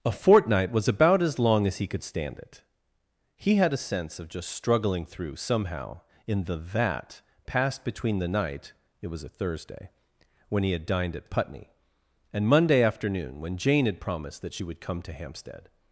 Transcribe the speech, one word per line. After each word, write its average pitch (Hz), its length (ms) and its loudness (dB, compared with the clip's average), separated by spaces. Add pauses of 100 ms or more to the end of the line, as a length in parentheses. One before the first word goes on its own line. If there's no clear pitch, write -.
A 117 80 2
fortnight 110 600 6
was 110 160 2
about 160 340 4
as 156 160 0
long 110 300 4
as 92 100 -2
he 104 80 -2
could 90 180 -8
stand 73 360 -6
it. - 240 -20 (720)
He 208 200 2
had 190 160 4
a 139 140 -4
sense 87 380 -6
of 80 80 -10
just 87 200 -8
struggling 104 560 0
through, 82 300 -8
somehow, 82 640 -4 (240)
in 101 200 -2
the 87 100 -2
that 90 680 -4 (260)
passed 131 360 -2
between 110 360 -2
the 87 100 -2
night 85 420 -4 (300)
(it 101 60 -10
was 80 180 -8
a 65 40 -14
Thursday) - 600 -6 (580)
when 101 160 0
he 95 80 2
had 82 140 -2
dined 90 320 -2
at - 120 -12
Putney - 420 -4 (600)
and 104 160 0
Monday 147 340 6
afternoon 95 600 0
when 87 160 -6
Jane 135 300 2
had 95 120 -2
promised 78 420 -8
that 87 120 -8
she - 100 -8
would 82 180 -8
come 87 220 -6
to 85 100 -10
Hampstead. 69 560 -14 (240)